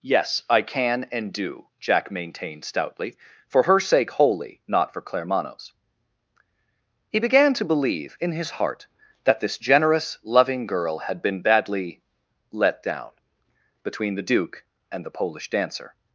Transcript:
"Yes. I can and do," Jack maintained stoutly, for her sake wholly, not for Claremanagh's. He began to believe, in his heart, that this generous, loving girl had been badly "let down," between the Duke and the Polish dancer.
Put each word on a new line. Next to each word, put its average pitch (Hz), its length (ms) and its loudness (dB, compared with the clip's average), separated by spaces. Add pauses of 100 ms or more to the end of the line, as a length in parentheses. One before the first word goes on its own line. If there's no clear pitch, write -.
"Yes. 127 480 0
I 113 120 6
can 127 500 -2
and 110 200 -6
do," 90 360 -6 (120)
Jack 90 300 0
maintained 85 560 -10
stoutly, 87 500 -6 (320)
for 131 160 4
her 190 160 4
sake 143 320 2
wholly, 104 560 0
not 90 260 0
for 90 80 -8
Claremanagh's. 87 720 -6 (1400)
He 214 100 0
began 262 360 4
to 202 100 -2
believe, 127 540 0
in 175 120 -2
his 160 200 -6
heart, - 360 -4 (380)
that - 160 4
this 104 160 -4
generous, 156 680 2
loving 127 420 4
girl 87 340 -2
had 92 220 -6
been 95 200 -2
badly 101 600 0 (500)
"let 104 300 0
down," 69 300 -6 (720)
between 104 320 -4
the 98 60 -6
Duke 95 440 -2 (260)
and 90 140 -8
the 80 60 -10
Polish - 380 -6
dancer. - 460 -6 (200)